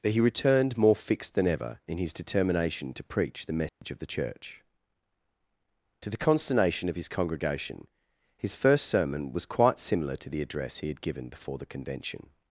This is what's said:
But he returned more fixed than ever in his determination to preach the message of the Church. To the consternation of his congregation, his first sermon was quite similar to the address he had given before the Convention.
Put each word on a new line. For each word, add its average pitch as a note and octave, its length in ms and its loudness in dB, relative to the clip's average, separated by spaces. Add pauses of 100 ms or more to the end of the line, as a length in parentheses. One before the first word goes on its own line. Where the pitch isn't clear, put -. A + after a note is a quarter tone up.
But G#2+ 100 2
he A2 80 2
returned C3 580 4
more A2 180 8
fixed - 400 -2
than F#2 120 4
ever A#1 400 -2
in E2 100 -4
his F2 160 -2
determination E2+ 800 0
to - 100 -10
preach - 420 -2
the D#2+ 140 -2
message - 320 -6
of - 80 -10
the D#2 80 -8
Church. - 560 -8 (1400)
To - 80 -6
the G#2 160 -6
consternation A#2 640 2
of D#2+ 60 -4
his F2 140 -6
congregation, D2+ 760 -2 (500)
his - 200 -4
first C#3 320 4
sermon D2 440 0
was E2 140 -4
quite - 320 2
similar D2+ 380 0
to - 140 -10
the D2+ 120 -4
address C#2+ 380 -6
he D2+ 80 -4
had D2 140 -6
given B1+ 280 -6
before C2+ 300 -10
the C2+ 80 -12
Convention. C2+ 640 -10 (180)